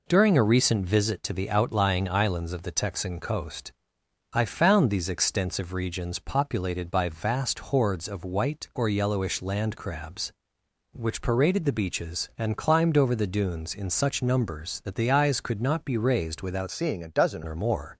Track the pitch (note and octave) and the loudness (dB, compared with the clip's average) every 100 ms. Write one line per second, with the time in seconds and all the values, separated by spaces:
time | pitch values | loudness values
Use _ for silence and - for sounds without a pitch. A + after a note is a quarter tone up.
0 | _ F3 A3 D#3+ G#2+ B2 - A2 F#2 G#2+ | _ 4 6 6 6 6 4 0 4 2
1 | G#2 G2 - F#2+ G2 G#2 B2+ G#2+ G2 F#2 | 2 -4 -4 -4 0 0 2 2 2 2
2 | F#2 F#2+ G#2+ F2 E2 F2 F2 - G2+ - | 2 2 2 0 -4 -4 -4 -2 -2 -4
3 | F#2 F2 - G#2 E2 - - _ _ _ | -6 -6 -4 -4 -4 -12 -16 _ _ _
4 | _ _ _ A#2 A2+ - F3 G#3 C3 G2 | _ _ _ -2 -2 2 4 6 4 2
5 | F2 F2 - - F#2 - F2+ F#2 F2+ F2 | -2 -2 0 0 -2 -4 -4 -4 -4 -4
6 | F2 F2 - C3+ D3 A#2+ F#2+ F2+ E2+ F#2+ | -6 -6 -2 -2 0 -2 -2 -4 -2 0
7 | F2+ D#2 G#2 B2+ C3+ - - C#3 G#2+ F#2 | 0 -2 -2 -2 -2 -6 0 2 2 -2
8 | F#2 G2 F2+ F#2 C3 D3+ - - A2+ G2+ | -6 -8 -4 -2 -2 -4 -10 -4 0 2
9 | G2+ G2+ F#2 - F#2 G2+ A2 G2 G2 D#2 | 2 0 -2 -2 -2 -2 -2 -4 -8 -8
10 | D#2 E2+ - _ _ _ _ _ _ - | -10 -10 -10 _ _ _ _ _ _ -6
11 | A2+ - - A#2 D#3 F#3 D3+ A2 F#2+ - | -4 -2 0 4 4 2 0 0 -2 -4
12 | E2+ E2 - - A2 G#2+ - D#3+ E3 D3 | -6 -6 -8 -4 -4 -2 2 2 4 4
13 | C3 A#2+ G2+ G#2 F#2+ E2+ F2+ A2 G2 - | 2 2 0 0 0 -2 -6 -6 -4 0
14 | C#3+ - B2 C3 G2+ D#2 E2 - - F#2+ | 0 0 0 2 0 -4 -10 -8 -8 -2
15 | A#2 C#3 D3 B2 - G#2 B2 D#3 - A#2 | 2 4 2 0 -4 -2 0 -2 -2 0
16 | A#2+ A#2+ D#2+ D#2 F#2+ F#2+ F#2+ - E3+ F#2+ | 2 2 -2 -4 -4 -4 -6 -4 -4 -4
17 | E2 G#2 D#3 F#2+ E2 D#2+ A2 E2+ D2 | -2 2 2 0 -6 -4 -2 -2 -4